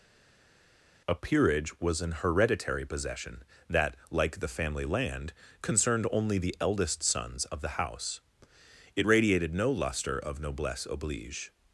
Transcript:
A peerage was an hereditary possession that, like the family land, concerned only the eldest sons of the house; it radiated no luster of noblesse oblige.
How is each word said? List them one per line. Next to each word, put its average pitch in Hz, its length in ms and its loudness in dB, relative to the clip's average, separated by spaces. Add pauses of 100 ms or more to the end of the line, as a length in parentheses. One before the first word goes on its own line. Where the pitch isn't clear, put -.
(1040)
A - 80 0
peerage 80 680 2
was 85 180 2
an 85 120 -2
hereditary 82 720 2
possession 67 580 -8 (260)
that, 78 280 2 (120)
like 80 300 0
the - 80 -4
family 73 380 -4
land, 76 480 -4 (280)
concerned 117 520 2
only 107 260 2
the 90 220 0
eldest 95 420 0
sons 62 440 -2
of 71 140 -8
the 73 100 -4
house; - 500 -6 (760)
it 98 120 2
radiated 98 500 6
no 110 180 2
luster 67 460 -2
of 71 220 -8
noblesse 73 460 -4
oblige. 65 680 -8 (220)